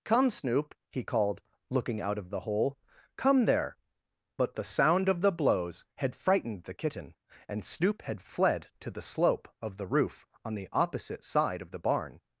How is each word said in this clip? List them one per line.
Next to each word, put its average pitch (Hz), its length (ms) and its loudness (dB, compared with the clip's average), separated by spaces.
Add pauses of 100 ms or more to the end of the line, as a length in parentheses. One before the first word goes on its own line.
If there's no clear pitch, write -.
"Come, 247 280 4
Snoop!" 135 420 -2 (180)
he 127 120 -4
called, 104 400 0 (260)
looking 120 320 -2
out 101 160 -2
of 90 140 -8
the 98 80 -4
hole. 110 400 -2 (380)
"Come 262 280 4
there!" 107 320 2 (580)
But 127 200 0
the 104 80 -4
sound 170 440 2
of 180 140 0
the 196 100 4
blows 107 540 0 (140)
had 135 160 -2
frightened 120 480 0
the 92 100 -8
kitten, 90 400 -6 (340)
and 101 160 -4
Snoop 208 380 -2
had 107 180 -6
fled 143 600 0
to - 100 -8
the 90 140 -8
slope - 440 0 (140)
of 101 160 -6
the 101 80 -6
roof 113 400 0 (180)
on 110 120 -6
the 98 160 -6
opposite - 520 -2
side 92 380 0
of 87 80 -12
the 90 80 -10
barn. 87 440 -2 (180)